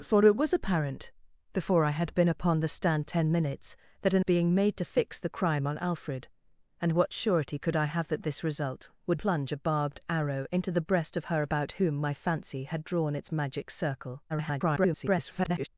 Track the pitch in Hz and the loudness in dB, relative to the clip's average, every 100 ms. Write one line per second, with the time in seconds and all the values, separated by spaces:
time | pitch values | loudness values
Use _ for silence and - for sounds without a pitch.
0 | - 208 214 208 302 349 - 170 143 135 | 4 6 8 6 2 0 0 0 -2 -6
1 | - - - - _ 190 - 175 151 147 | -12 -16 -20 -20 _ -6 2 4 4 0
2 | 170 - 170 165 180 160 156 - 170 151 | 0 2 2 4 2 2 0 0 2 0
3 | 147 175 156 165 151 135 - - _ _ | 0 0 2 2 0 -2 -8 -10 _ _
4 | 190 185 180 175 170 185 202 - 180 - | 0 2 4 4 4 4 2 0 -2 -2
5 | - - 165 - 175 151 139 151 180 170 | -2 -4 -6 -2 0 0 -2 -2 -4 -4
6 | - 131 - _ _ _ _ _ 170 165 | -6 -8 -10 _ _ _ _ _ 0 2
7 | - - 226 175 143 - - 156 147 165 | 0 0 2 2 0 -4 -2 0 0 -2
8 | 160 156 156 - 160 147 139 135 - _ | -2 -2 -2 -2 -4 -2 -4 -6 -14 _
9 | - 170 214 165 135 139 165 151 147 - | -2 0 0 0 -2 -2 0 0 0 -4
10 | - 165 147 135 135 180 180 170 160 185 | -4 -2 -2 -4 -2 -2 0 -2 2 0
11 | 156 165 - 160 147 147 143 - 180 143 | 0 -6 -2 -2 0 0 -2 0 0 0
12 | 147 143 - 160 - 135 135 165 - 175 | -2 -2 -2 -2 -4 -10 -6 -8 -2 -2
13 | 151 147 - 156 139 139 - - 156 135 | 0 -2 -4 -4 -2 -6 -6 -4 -2 -4
14 | 131 127 _ 156 156 143 170 147 185 151 | -10 -12 _ -4 -2 -2 0 2 2 0
15 | - 180 - - 175 170 - | 0 0 0 -4 -2 -2 -4